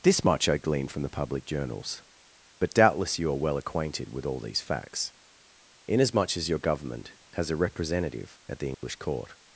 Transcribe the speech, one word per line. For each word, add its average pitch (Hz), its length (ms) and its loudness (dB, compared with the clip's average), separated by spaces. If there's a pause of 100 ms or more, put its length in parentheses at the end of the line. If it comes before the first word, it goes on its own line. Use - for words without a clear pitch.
This 185 200 6
much 87 260 4
I 73 80 4
glean 71 300 0
from 73 160 -6
the 69 120 -6
public 67 300 -4
journals; 65 560 -6 (560)
but - 160 0
doubtless 95 460 6
you 80 100 0
are 69 140 0
well 76 120 2
acquainted 71 560 -4
with 64 140 -8
all 65 140 -2
these 55 200 -4
facts, - 540 -6 (760)
inasmuch 107 500 4
as 80 120 -2
your 80 80 2
government 71 560 -2 (200)
has 85 180 -2
a 78 40 2
representative 82 840 -2 (100)
at - 80 -6
the 69 120 -4
English 64 260 -8
court. - 400 -6 (200)